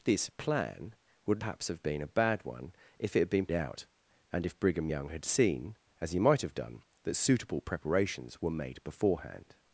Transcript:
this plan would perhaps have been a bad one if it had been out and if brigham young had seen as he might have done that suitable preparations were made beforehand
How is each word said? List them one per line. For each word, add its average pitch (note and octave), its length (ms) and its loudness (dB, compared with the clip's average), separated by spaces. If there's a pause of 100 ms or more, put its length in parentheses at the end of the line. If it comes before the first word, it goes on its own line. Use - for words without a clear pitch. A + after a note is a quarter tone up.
this G2+ 260 4
plan G2+ 640 -4 (300)
would G#2 180 2
perhaps - 260 -6
have E2+ 160 -6
been D2+ 180 -2
a D2 60 -4
bad A2+ 380 2
one B1 280 -8 (260)
if - 180 -2
it F2+ 40 6
had F2 80 2
been F#2+ 240 2
out D#2+ 340 -4 (460)
and F2 140 -2
if - 140 -4
brigham D#2+ 300 2
young D2 220 -2
had D#2 160 -8
seen F#2 520 2 (240)
as E2 100 -4
he F2+ 80 0
might C3+ 220 4
have D#2 120 -6
done A#1 300 -8 (200)
that - 120 -4
suitable A2+ 460 2
preparations D#2+ 800 -2
were E2+ 100 0
made D2 320 -6
beforehand E2 720 -2 (180)